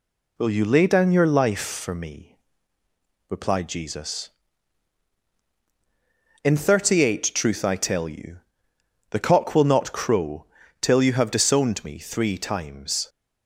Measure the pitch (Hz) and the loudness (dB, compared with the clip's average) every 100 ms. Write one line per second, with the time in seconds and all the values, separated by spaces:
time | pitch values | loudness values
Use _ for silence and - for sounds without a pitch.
0 | _ _ _ _ 117 107 104 139 190 185 | _ _ _ _ 0 0 4 4 4 4
1 | 185 180 165 143 127 101 - - - 87 | 4 4 4 4 2 -2 -8 -10 -10 -10
2 | 80 73 - _ _ _ _ _ _ _ | -10 -14 -20 _ _ _ _ _ _ _
3 | _ _ _ 92 - 95 85 85 78 78 | _ _ _ -6 -2 -2 -2 -8 -8 -10
4 | 76 - - _ _ _ _ _ _ _ | -10 -12 -12 _ _ _ _ _ _ _
5 | _ _ _ _ _ _ _ _ _ _ | _ _ _ _ _ _ _ _ _ _
6 | _ _ _ _ 143 147 170 202 196 180 | _ _ _ _ 0 2 2 2 4 4
7 | 131 104 - - 117 101 101 95 - 92 | 2 2 -4 -2 -2 0 -2 -2 -2 -2
8 | 82 76 - 87 _ _ _ _ _ _ | -4 -10 -16 -18 _ _ _ _ _ _
9 | _ - - 175 - 156 143 135 - - | _ -4 2 2 4 2 4 4 0 -8
10 | - 107 78 76 _ _ _ _ - 127 | 0 0 0 -10 _ _ _ _ 2 4
11 | 131 123 110 104 - 139 131 95 78 80 | 4 2 0 0 2 2 2 -2 -8 -14
12 | - - 113 92 - 101 76 69 69 - | -10 -4 -2 -2 -6 -6 -8 -14 -8 -8
13 | - _ _ _ | -8 _ _ _